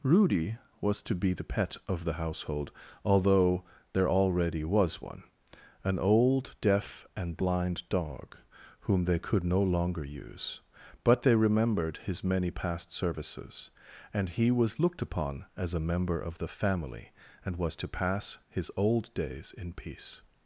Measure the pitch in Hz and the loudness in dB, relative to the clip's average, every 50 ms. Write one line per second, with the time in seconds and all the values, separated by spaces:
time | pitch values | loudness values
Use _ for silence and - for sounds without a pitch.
0 | - 131 156 208 208 160 104 85 80 95 113 - _ _ _ _ - 104 101 - | 4 6 6 6 6 4 4 0 0 -2 -4 -8 _ _ _ _ -2 -2 -2 -2
1 | - - 101 87 101 92 90 - - - - 113 95 - - - _ - 95 82 | -2 -4 -2 0 0 0 0 -2 -4 -4 -2 -2 -2 -2 -4 -10 _ -4 -4 -2
2 | 82 85 78 80 82 82 78 - - - 76 73 73 71 _ - - - - - | -2 -4 -4 -2 -4 -4 -4 -4 -4 -4 -4 -4 -4 -6 _ -20 -20 -20 -20 -6
3 | _ 107 98 98 92 98 98 95 92 90 90 90 - - - - _ _ - 95 | _ 4 4 4 6 6 6 6 6 4 2 0 -2 -10 -20 -20 _ _ 0 2
4 | 92 71 87 95 98 95 87 87 85 85 82 80 78 82 95 107 95 82 - - | 2 4 4 4 4 4 2 2 0 0 0 -2 -2 0 2 2 2 2 0 -8
5 | - 50 - - - _ _ _ _ _ - - - - _ _ - 98 95 80 | -12 -12 -12 -14 -16 _ _ _ _ _ -20 -20 -20 -20 _ _ -2 -2 0 2
6 | 71 98 107 113 123 127 135 135 131 - - _ - 104 98 101 - - - - | 4 4 4 6 6 4 2 0 -2 -6 -12 _ 2 2 2 2 0 -6 -16 -18
7 | - - _ - 90 87 85 90 92 92 90 90 90 90 87 - - _ - 92 | -20 -12 _ -6 -6 -6 -2 -2 0 0 2 2 0 -2 -2 -4 -4 _ -2 -2
8 | 82 76 67 - - - - - _ _ - - - - - _ - - 101 92 | -2 -4 -8 -12 -14 -16 -20 -20 _ _ -20 -20 -20 -20 -20 _ -2 0 2 2
9 | 87 90 87 85 - - - 98 87 87 90 95 101 95 90 87 87 90 87 82 | 4 2 0 0 0 0 0 0 2 2 2 2 2 2 2 2 0 0 -2 -4
10 | 73 69 73 67 50 55 - - - - - - _ _ _ - - - - _ | -6 -6 -8 -10 -12 -12 -12 -10 -10 -10 -10 -12 _ _ _ -20 -20 -20 -20 _
11 | _ 120 120 - - 131 117 110 110 107 107 110 113 117 110 92 82 82 80 - | _ 4 4 6 6 4 6 6 4 4 4 4 2 2 0 0 -2 -4 -6 -6
12 | - - 90 - - 92 92 95 90 87 - - - 90 85 82 - _ - - | -6 -6 -4 -2 0 0 0 2 0 -2 -2 -2 -4 -2 -4 -4 -6 _ -4 -2
13 | - 87 80 78 76 - - - - - - - - - _ _ - - - - | -2 -2 -2 -4 -8 -8 -10 -10 -12 -10 -12 -12 -12 -14 _ _ -20 -20 -20 -20
14 | - - - 107 95 87 85 - 117 120 123 120 117 110 - - 160 175 - - | -20 -6 -4 -4 -4 -2 0 0 2 2 4 2 2 0 2 0 -2 -2 0 -2
15 | - - - - 76 71 71 67 - _ _ - 90 85 85 82 80 82 85 87 | -6 -4 -2 -2 -2 -2 -4 -8 -12 _ _ -6 -4 -2 -2 -2 0 0 0 0
16 | 90 87 85 80 50 85 85 - 87 - - - - 101 95 90 78 65 57 57 | 0 0 -2 -2 -4 -8 -8 -8 -8 -10 -6 -2 -2 0 0 0 -4 -8 -10 -12
17 | - - _ _ - - - _ - 98 87 85 87 80 - - - 78 - - | -14 -18 _ _ -20 -20 -20 _ -8 -8 -4 -2 -2 -4 -4 -6 -8 -8 -4 -2
18 | 95 90 95 101 - - - - _ _ - 95 85 - - - 101 107 120 117 | -2 -2 -2 -2 -4 -8 -10 -12 _ _ -6 -6 -6 -4 -2 0 0 2 2 0
19 | - - _ 95 82 69 64 69 - - - - 92 87 - - - 85 71 - | -2 -4 _ -6 -4 -4 -6 -10 -10 -12 -10 -8 -10 -10 -10 -10 -12 -12 -12 -10
20 | - - - - - _ _ _ _ | -10 -12 -12 -12 -18 _ _ _ _